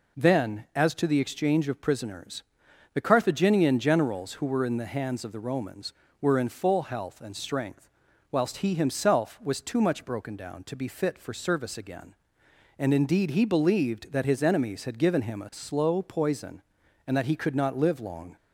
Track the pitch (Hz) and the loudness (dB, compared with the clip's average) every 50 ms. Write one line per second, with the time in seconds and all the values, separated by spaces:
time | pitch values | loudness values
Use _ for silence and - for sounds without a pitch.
0 | _ _ _ 135 127 170 185 165 123 110 104 107 113 _ _ 139 151 165 - - | _ _ _ 4 6 6 6 6 2 0 -4 -8 -10 _ _ 2 2 2 2 0
1 | - 160 147 143 131 - - - 151 147 151 160 151 143 135 _ - - 143 123 | 0 2 2 2 0 -2 -4 -2 0 2 2 2 2 0 -4 _ 0 -2 -2 0
2 | 131 110 95 85 - - - - _ _ _ _ _ _ - _ - _ _ 143 | -4 -10 -10 -12 -14 -14 -16 -16 _ _ _ _ _ _ -20 _ -20 _ _ -8
3 | - - 214 233 - 196 156 135 170 202 214 202 170 143 131 120 110 147 156 165 | 4 4 4 6 6 2 2 4 4 4 6 6 6 4 4 4 4 4 4 4
4 | 151 123 104 92 92 - - - 151 135 131 131 131 123 120 117 117 101 - 143 | 2 0 -2 -6 -8 -12 -8 -6 -4 -2 -2 -2 0 0 -2 -4 -4 -4 -6 -4
5 | 135 131 127 117 - 110 101 110 104 123 135 135 110 95 92 98 104 - _ _ | -4 -4 -4 -6 -6 -10 -10 -8 -6 -4 -4 -4 -6 -8 -12 -14 -14 -14 _ _
6 | _ _ _ _ - 143 135 127 123 120 - - - 180 196 185 147 - 127 117 | _ _ _ _ 2 4 4 4 2 0 -4 -2 0 2 2 2 -2 -4 -6 -6
7 | 95 87 - - 120 107 101 - - - 147 135 117 95 95 - _ _ _ _ | -6 -8 -12 -14 -16 -14 -12 -12 -8 -4 -4 -4 -4 -6 -12 -18 _ _ _ _
8 | _ _ _ _ _ _ - 135 123 - - - - 196 185 160 160 131 - - | _ _ _ _ _ _ -2 -2 -2 -2 -4 -2 -2 -2 0 2 0 0 -2 0
9 | - 208 185 123 107 - - - 226 143 131 - _ - - 240 220 180 147 - | 2 4 4 4 0 -4 -12 -10 -4 -4 -4 -4 _ -4 -2 0 2 2 0 -2
10 | - - 123 110 - 117 107 98 95 90 90 87 - - 139 131 135 123 - - | -6 -8 -8 -8 -8 -10 -12 -10 -10 -12 -12 -14 -14 -14 -10 -8 -8 -10 -4 -4
11 | 190 180 - - - - 117 - - - 175 156 123 104 - 117 95 98 87 95 | -4 -4 -4 -6 -12 -12 -12 -6 -2 -2 -2 -2 -2 -8 -10 -12 -12 -12 -14 -16
12 | - - - _ _ _ _ _ _ _ _ _ _ _ _ - 143 135 143 143 | -16 -18 -20 _ _ _ _ _ _ _ _ _ _ _ _ -2 2 2 4 4
13 | 143 135 165 196 202 156 135 185 240 220 185 160 151 175 208 202 143 120 113 104 | 4 4 2 2 2 0 2 0 2 4 2 4 4 4 4 4 2 0 -2 -6
14 | - - - 135 123 135 139 131 147 160 196 165 123 110 98 92 - 127 117 113 | -8 -4 -4 -2 2 2 2 4 4 2 4 2 0 -2 -4 -8 -8 -10 -2 0
15 | 151 175 175 151 110 117 113 101 98 104 - - - - 147 147 151 160 170 185 | 2 2 2 2 -2 -2 -8 -8 -10 -12 -14 -16 -12 -6 -2 0 0 2 0 0
16 | 185 - - 170 156 151 147 123 - 92 87 92 _ _ _ _ _ _ _ _ | -4 -4 -2 0 0 0 0 -2 -6 -14 -16 -18 _ _ _ _ _ _ _ _
17 | _ - 131 139 127 131 156 - - 160 131 139 139 135 127 127 151 170 170 131 | _ 0 0 0 2 0 -2 0 0 -2 0 0 0 0 0 2 2 2 2 0
18 | 113 98 87 82 85 87 85 _ _ _ | -6 -10 -10 -12 -14 -16 -18 _ _ _